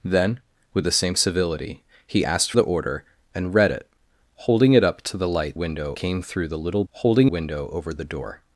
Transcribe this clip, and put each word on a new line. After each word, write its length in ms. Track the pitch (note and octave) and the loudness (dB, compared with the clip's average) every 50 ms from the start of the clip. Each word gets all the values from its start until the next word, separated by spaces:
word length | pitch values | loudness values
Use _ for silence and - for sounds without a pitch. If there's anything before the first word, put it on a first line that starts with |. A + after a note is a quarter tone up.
| - | -2
Then, 360 | F#2 F2+ F#2 F2+ G2 B2+ - _ _ _ _ _ _ _ | 0 0 2 2 0 -2 -6 _ _ _ _ _ _ _
with 100 | G2 D#2 | -2 0
the 80 | F2 | 0
same 240 | - - - F2+ F2 | 0 0 -2 -2 -2
civility, 680 | - - - F2 F2+ F2+ E2+ D#2+ E2 - - - - _ _ _ _ _ | 0 0 0 0 0 -2 -2 -2 -6 -6 -10 -12 -14 _ _ _ _ _
he 180 | _ - G#2 D2+ | _ -2 0 0
asked 280 | - E2+ - - - | 0 0 -2 -2 2
the 100 | - A#2+ | 2 2
order, 420 | - - F2 D#2+ C#2+ B1 C#2 D#2 _ _ _ _ _ _ _ | 2 2 -2 -2 -2 -4 -8 -8 _ _ _ _ _ _ _
and 200 | G2 F2+ F2+ F#2 | -6 -6 2 4
read 160 | G#2+ G#2 F2+ | 4 4 4
it, 160 | C2 - - _ _ _ _ _ _ _ _ _ _ | 2 -4 -10 _ _ _ _ _ _ _ _ _ _
holding 380 | - - - A#2 A2+ C3 C3 | -6 0 0 4 6 6 8
it 120 | C3+ A#2+ G2+ | 8 6 6
up 160 | F2 - - | 4 0 -4
to 140 | _ - - | _ -10 -4
the 120 | F#2 F#2 F2 | -2 -2 0
light 300 | F2 E2 D2+ D2+ | 0 -2 -2 -4
window 440 | D2 D#2+ F2 E2 D#2 D2+ D2 C#2+ - | -6 -6 -6 -4 -4 -4 -6 -6 -6
came 280 | - - F2+ F#2 F2+ | -6 -4 -4 -4 -4
through 260 | F2 - - F#2+ E2+ | -6 -6 -6 -6 -4
the 100 | D2+ D#2+ | -4 -6
little 260 | D#2+ D#2+ F2 F2 G2+ G2+ - | -6 -6 -2 -2 -2 -4 -4
holding 380 | _ - - A#2+ A2+ B2 C3 | _ 0 0 4 6 6 4
window 440 | C3 E2+ E2+ D#2+ D2+ D#2 D2 C#2+ - | 4 2 -2 -6 -6 -6 -8 -8 -6
over 220 | - E2+ - E2+ D2+ | -8 -8 -8 -8 -8
the 120 | C#2 D#2 | -8 -10
door. 360 | C#2+ D#2 C#2 C2 G#1 - _ _ _ _ | -10 -8 -10 -10 -10 -14 _ _ _ _